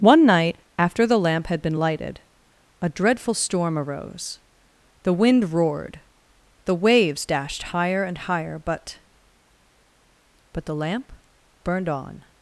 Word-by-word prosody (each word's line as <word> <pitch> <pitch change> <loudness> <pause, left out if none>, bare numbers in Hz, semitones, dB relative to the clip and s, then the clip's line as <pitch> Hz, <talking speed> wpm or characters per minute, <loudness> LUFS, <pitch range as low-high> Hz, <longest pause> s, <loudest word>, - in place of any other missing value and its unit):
One 275 +10 +10
night 170 -8 +5 0.2
after 175 +7 +3
the 235 -1 +4
Lamp 165 -3 +1
had 170 -2 -3
been 155 -1 -2
lighted, 160 -1 -3 0.6
a 175 - 0
dreadful 230 - +1
storm 175 -6 0
arose. 145 -1 -8 0.6
The 185 - +1
wind 225 0 +4
roared. 165 -3 -1 0.7
The 185 - +1
waves 205 -6 +4
dashed 145 +1 -4
higher 180 +3 0
and 180 -2 -6
higher, 165 -3 -5
but 165 -1 -6 1.5
but 165 - -9
the 155 - -5
Lamp 180 - -5 0.5
burned 180 0 -2
on. 140 -4 -7
175 Hz, 130 wpm, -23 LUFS, 160-200 Hz, 1.5 s, One